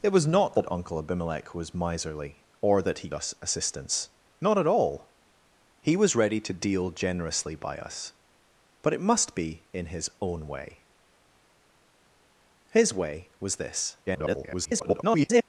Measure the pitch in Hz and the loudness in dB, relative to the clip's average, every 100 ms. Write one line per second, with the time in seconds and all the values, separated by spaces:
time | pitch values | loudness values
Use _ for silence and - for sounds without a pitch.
0 | 208 190 151 185 190 - - 87 87 82 | 6 4 6 4 4 2 0 -4 -2 -4
1 | 76 90 85 76 - 87 82 87 85 85 | -2 -2 -2 -4 -6 -8 -8 -4 -2 -2
2 | 80 76 71 - _ _ 104 101 90 80 | -4 -6 -10 -12 _ _ 4 4 4 -2
3 | 80 71 - - - 80 - - 67 - | -6 -6 -8 -8 -6 -4 -4 -6 -6 -6
4 | - _ _ _ 185 202 156 202 90 71 | -6 _ _ _ 2 4 4 4 2 -2
5 | - _ _ _ _ _ _ _ - 175 | -14 _ _ _ _ _ _ _ 0 4
6 | 208 117 107 110 - 92 101 98 90 82 | 4 4 4 2 -4 -4 0 0 0 -2
7 | 95 90 82 - 82 78 - 69 - - | -2 0 -2 -4 -6 -8 -8 -8 -10 -12
8 | - _ _ _ _ _ _ _ 151 156 | -14 _ _ _ _ _ _ _ -2 0
9 | 185 233 - - 82 80 _ 92 80 82 | 2 2 2 -2 -4 -6 _ -8 -6 -6
10 | - _ 95 82 76 67 - - _ _ | -8 _ -4 -4 -8 -10 -10 -18 _ _
11 | _ _ _ _ _ _ _ _ _ _ | _ _ _ _ _ _ _ _ _ _
12 | _ _ _ _ _ _ _ 220 226 95 | _ _ _ _ _ _ _ 4 4 2
13 | 80 73 - _ 98 - 67 - - - | -2 -4 -12 _ -6 -6 -6 -6 -8 -8
14 | - 92 76 69 67 90 - 233 - - | -6 -2 -2 -2 -4 -6 -2 -4 0 0
15 | 196 202 143 233 | 2 2 4 4